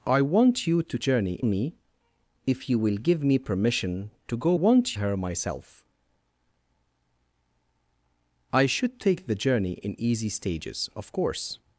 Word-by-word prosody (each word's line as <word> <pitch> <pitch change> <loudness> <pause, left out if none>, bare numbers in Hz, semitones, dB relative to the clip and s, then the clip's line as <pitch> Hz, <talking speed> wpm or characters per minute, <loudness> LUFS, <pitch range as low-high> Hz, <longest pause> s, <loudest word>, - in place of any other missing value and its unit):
I 130 +2 +4
want 230 - +4
you 170 0 +3
to 160 -6 -5
journey 115 -8 0
me 115 - -1 0.7
if 130 0 -2
you 125 - +3
will 110 -2 +1
give 160 +8 +1
me 135 -1 +4
permission 100 -4 -1 0.2
to 120 - -4
go 165 +9 +2
want 230 +8 +4
her 100 0 -1
myself. 90 -2 -6 2.7
I 135 - +5
should 245 - -1
take 190 -8 0
the 110 - 0
journey 100 -5 0
in 100 0 -6
easy 115 -2 -1
stages, 95 -5 -4
of - - -12
course." - - -3
120 Hz, 135 wpm, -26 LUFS, 100-160 Hz, 2.7 s, I